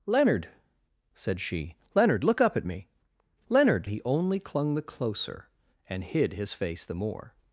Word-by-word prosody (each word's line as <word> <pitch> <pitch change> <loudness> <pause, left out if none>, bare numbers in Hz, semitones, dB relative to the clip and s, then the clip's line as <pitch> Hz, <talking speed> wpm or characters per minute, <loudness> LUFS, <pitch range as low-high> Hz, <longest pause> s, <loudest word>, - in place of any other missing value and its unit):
"Leonard," 240 - +4 0.6
said 95 -2 -4
she, 85 -3 -5 0.2
"Leonard, - - +5
look - - +4
up - - +5
at - - -2
me! 90 0 -7 0.6
Leonard, 255 - +5
he 105 +1 -5
only 180 +10 +1
clung 150 -3 -1
the 150 - -2
closer, 115 -8 -5 0.4
and 95 -1 -5
hid 150 - 0
his 100 -1 -5
face 85 -2 -5
the - - -8
more. 105 +4 -6
105 Hz, 160 wpm, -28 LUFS, -, 0.6 s, Leonard